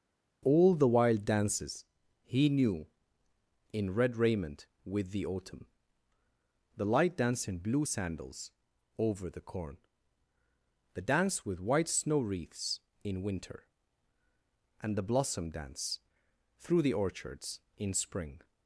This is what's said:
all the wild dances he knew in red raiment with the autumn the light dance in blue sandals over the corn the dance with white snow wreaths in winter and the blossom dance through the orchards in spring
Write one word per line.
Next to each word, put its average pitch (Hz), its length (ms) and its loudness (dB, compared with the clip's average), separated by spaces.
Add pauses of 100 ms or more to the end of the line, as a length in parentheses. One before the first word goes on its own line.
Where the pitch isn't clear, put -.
(440)
all 175 300 6
the 143 140 6
wild 117 360 6
dances 104 640 0 (360)
he 139 280 2
knew 117 380 2 (840)
in 98 220 -2
red 120 240 0
raiment 104 480 0 (180)
with 95 280 -2
the 98 120 -2
autumn - 440 -8 (1080)
the 107 80 -4
light 151 320 2
dance 123 320 0
in 90 120 -6
blue 131 260 0
sandals 80 680 -6 (480)
over 95 320 -2
the 85 100 -12
corn 80 380 -8 (1160)
the - 60 -6
dance 160 460 0
with 90 140 -4
white 135 260 0
snow - 340 0
wreaths 98 600 -4 (240)
in 95 180 -4
winter - 460 -6 (1120)
and 107 180 -4
the 104 40 -2
blossom 104 480 -2
dance 73 500 -10 (580)
through 170 240 0
the 135 120 2
orchards - 680 -6 (160)
in 98 180 -4
spring 78 480 -6 (240)